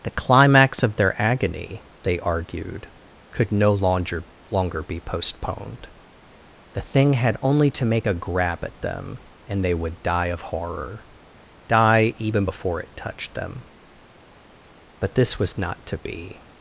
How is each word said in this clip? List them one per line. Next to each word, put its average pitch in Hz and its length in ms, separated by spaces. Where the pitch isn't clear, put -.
The - 80
climax 135 680
of 107 140
their 95 260
agony, 98 640
they 92 180
argued, 85 680
could - 220
no 104 200
longer 92 540
longer 87 320
be 82 180
postponed. - 880
The - 80
thing 143 320
had 117 280
only 143 300
to - 140
make 113 220
a 101 80
grab 87 500
at - 180
them 95 380
and 98 160
they 90 100
would 82 280
die 87 260
of 87 140
horror 85 640
die 113 500
even 107 300
before 90 340
it - 160
touched - 400
them. 95 300
But - 140
this - 220
was - 200
not 87 300
to 98 100
be. - 440